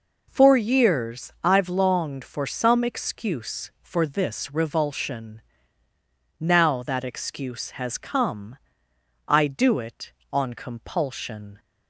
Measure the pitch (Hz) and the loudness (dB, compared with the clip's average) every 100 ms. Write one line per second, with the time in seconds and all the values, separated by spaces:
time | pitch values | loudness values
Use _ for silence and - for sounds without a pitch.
0 | _ _ _ - 269 262 214 262 233 147 | _ _ _ 6 8 8 2 4 4 2
1 | 113 120 - _ 170 196 180 180 190 180 | -2 -8 -16 _ 2 2 2 0 2 2
2 | 156 135 - - 139 - 226 240 240 - | -2 -6 -8 -6 -6 0 2 2 0 -4
3 | - - 220 139 - - - _ _ 175 | -10 -6 -4 -4 -6 -12 -14 _ _ -2
4 | 156 165 151 - - 147 160 165 147 - | 0 0 -2 -4 -6 -2 0 0 -2 -4
5 | - 117 110 110 _ _ _ _ _ _ | -8 -8 -10 -16 _ _ _ _ _ _
6 | _ _ _ _ 165 175 165 127 123 131 | _ _ _ _ 2 4 4 2 -2 -2
7 | 131 - - - 131 120 - - 127 - | -4 -8 -10 -8 -8 -8 -12 -6 -6 -6
8 | - 269 214 107 101 131 _ _ _ _ | -4 -2 0 -4 -10 -16 _ _ _ _
9 | _ _ - 151 147 139 262 156 113 _ | _ _ 2 2 2 2 2 4 -2 _
10 | - _ _ 139 127 117 - 120 - 180 | -20 _ _ -2 -2 -6 -8 -10 -4 -2
11 | 139 - - 107 104 101 _ _ | -2 -4 -10 -10 -12 -16 _ _